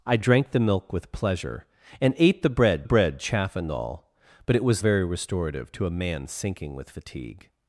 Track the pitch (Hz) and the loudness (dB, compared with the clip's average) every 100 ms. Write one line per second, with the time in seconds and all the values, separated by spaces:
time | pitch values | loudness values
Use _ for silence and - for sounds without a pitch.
0 | - 120 104 123 139 135 110 95 - 90 | 0 0 4 4 4 0 2 0 -2 -8
1 | - - 101 92 67 57 _ _ - - | -8 -4 -2 -2 -6 -12 _ _ -20 0
2 | 131 131 170 196 156 120 113 80 69 117 | 0 4 4 4 0 4 4 4 2 2
3 | 87 69 - 107 95 92 82 65 57 62 | 2 -2 -4 -2 -2 -4 -6 -6 -8 -10
4 | _ _ _ _ - 120 123 107 110 101 | _ _ _ _ 0 2 2 2 2 2
5 | 90 87 - 92 80 69 58 - 92 85 | 0 -4 -4 -4 -4 -6 -10 -4 -4 -2
6 | 90 78 67 - 101 92 73 67 67 - | -4 -4 -8 -8 -8 -8 -10 -12 -14 -16
7 | - 69 60 53 - _ | -14 -12 -12 -16 -20 _